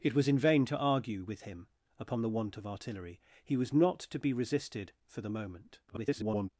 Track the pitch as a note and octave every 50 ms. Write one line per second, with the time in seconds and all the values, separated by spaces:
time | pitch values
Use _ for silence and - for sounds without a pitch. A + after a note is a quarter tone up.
0 | - D3 A#2 C#3+ C3+ C#3+ C#3 C3+ B2+ D#3 D#3+ D3 C3 - D3 - C#3+ C#3+ C#3 C3+
1 | A2 - G#2+ F#2+ F#2 G#2 G#2 - - - F#2 F2 F2 _ _ _ _ _ _ -
2 | A2 - C3 A#2 A2+ A2+ G#2+ A2+ A2 G#2 - G#2+ G2 G#2 G2+ - - B2+ A2 G2
3 | F2 F2 F2 _ _ _ - - _ - C#3+ B2 B2+ A2 C3+ D3 E3+ F3+ - -
4 | - _ - C#3 - C#3+ B2+ A#2+ B2 - D3 C#3+ - - - A2 G2 - _ _
5 | _ _ - A#2+ G#2+ G#2 G#2+ A2 G#2+ F#2+ F2+ E2+ - - - - _ _ - A2+
6 | A2 - D3+ - G#2+ G#2+ G#2+ - - - _